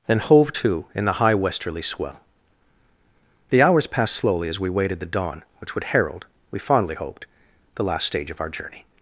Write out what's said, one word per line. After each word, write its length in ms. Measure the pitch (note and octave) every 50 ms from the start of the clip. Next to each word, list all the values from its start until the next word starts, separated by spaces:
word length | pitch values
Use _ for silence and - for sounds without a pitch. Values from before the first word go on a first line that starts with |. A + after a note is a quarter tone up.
| _
Then 120 | - A2+ A2
hove 340 | - - D3+ D3+ D3+ D3
to 340 | - - - A2 F2+ D#2+ - _ _
in 120 | G#2 G#2
the 80 | G#2 -
high 220 | - A2+ A2 A2
westerly 460 | G2 F#2+ F#2 - - - F2+ D#2+ E2+
swell. 400 | E2 - - - D#2+ C#2+ D2 - _ _ _ _ _ _ _ _ _ _ _ _ _ _ _ _ _ _ _ _ _ _ _ _ _ _
The 120 | - B2+
hours 260 | C#3 F3 F3+ D#3 -
passed 280 | - - A#2+ A2+ G#2 -
slowly 340 | - - A2+ F#2 E2+ E2+ E2
as 100 | E2+ F#2+
we 100 | F#2+ F#2
waited 300 | F2+ G2 F#2+ F#2 F#2+ E2+
the 60 | F2+
dawn, 380 | E2+ E2+ G2+ F#2 E2 C2+ - - _ _ _
which 160 | - - -
would 100 | - -
herald, 400 | - - C3 F#2 D2 D#2+ F#2 - _ _ _ _ _
we 80 | - -
fondly 360 | - - C#3+ B2 G2 D#2+ D#2+
hoped, 300 | - - C2+ - - - _ _ _ _ _ _ _ _ _ _
the 80 | - G#2
last 220 | F#2+ E2 D2+ -
stage 260 | - - D2+ D2+ -
of 100 | D#2+ -
our 80 | D#2+ D#2
journey. 380 | D2 - D2 C#2+ - - _ _ _ _